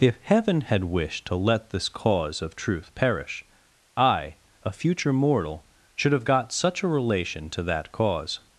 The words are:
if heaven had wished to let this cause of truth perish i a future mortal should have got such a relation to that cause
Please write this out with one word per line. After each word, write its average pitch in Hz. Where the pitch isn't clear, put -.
if 127
heaven 202
had 101
wished 85
to 92
let 107
this -
cause 82
of 82
truth -
perish 107
i 95
a 107
future 160
mortal 123
should -
have 131
got 127
such -
a 190
relation 101
to -
that 82
cause 87